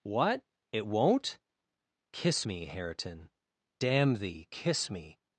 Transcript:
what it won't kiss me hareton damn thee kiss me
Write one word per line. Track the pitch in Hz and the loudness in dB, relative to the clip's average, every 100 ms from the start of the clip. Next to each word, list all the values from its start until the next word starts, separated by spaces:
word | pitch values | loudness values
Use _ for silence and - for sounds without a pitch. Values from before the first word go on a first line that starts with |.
what | 104 107 175 262 _ _ _ | -2 2 2 2 _ _ _
it | 110 | -4
won't | 104 107 147 262 - - _ _ _ _ _ _ _ | 0 4 4 4 0 -12 _ _ _ _ _ _ _
kiss | - 175 - | -2 0 0
me | - 87 80 | -2 -6 -8
hareton | 85 87 82 92 82 80 _ _ _ _ _ | -6 -6 -6 -10 -12 -18 _ _ _ _ _
damn | 127 135 139 | 2 4 4
thee | 113 98 80 - | 4 -2 -6 -14
kiss | - 170 160 - | -6 -2 -2 -4
me | 95 78 - _ | -8 -10 -20 _